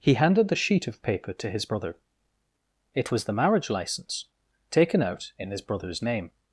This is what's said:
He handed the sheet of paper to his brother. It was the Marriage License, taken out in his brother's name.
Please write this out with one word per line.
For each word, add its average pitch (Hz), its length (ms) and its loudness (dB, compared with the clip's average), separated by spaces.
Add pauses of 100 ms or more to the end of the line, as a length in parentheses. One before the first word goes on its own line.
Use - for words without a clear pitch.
He 139 120 6
handed 185 320 4
the - 80 0
sheet - 320 0
of - 160 -10
paper 101 300 -4
to 104 180 -8
his 104 140 -4
brother. 95 340 -6 (960)
It - 180 -2
was 117 140 0
the 107 80 -4
Marriage 165 360 2
License, - 580 -6 (440)
taken 165 320 4
out - 360 -6
in 95 120 -10
his 98 100 -6
brother's 90 400 -6
name. 113 300 -4 (220)